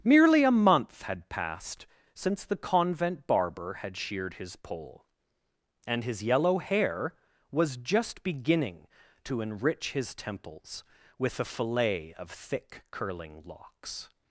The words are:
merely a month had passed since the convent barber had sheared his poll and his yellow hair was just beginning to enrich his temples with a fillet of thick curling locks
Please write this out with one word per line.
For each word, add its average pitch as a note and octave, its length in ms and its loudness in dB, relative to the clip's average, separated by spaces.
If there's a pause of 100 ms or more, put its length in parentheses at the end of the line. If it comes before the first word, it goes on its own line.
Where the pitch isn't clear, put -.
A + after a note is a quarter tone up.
merely D#4 400 8
a C4 80 6
month G3 520 4
had F#2 260 -8
passed - 560 -8 (300)
since G3 280 -2
the - 120 -4
convent F3 720 0
barber F2+ 480 0
had F#2+ 200 -10
sheared F#2 400 -6
his F#2 200 -12
poll - 500 -12 (800)
and A#2+ 180 -2
his A2 200 -6
yellow D3+ 340 4
hair D#3+ 580 -2 (360)
was C#3+ 260 0
just F#3+ 460 -2
beginning C3+ 640 0 (380)
to A#2+ 160 -4
enrich A2 500 -4
his C3 240 -4
temples - 680 -12 (360)
with B2+ 200 -2
a B2 60 0
fillet A2+ 720 -2
of F2 160 -14
thick - 580 -10
curling E2 540 -8
locks - 680 -16 (220)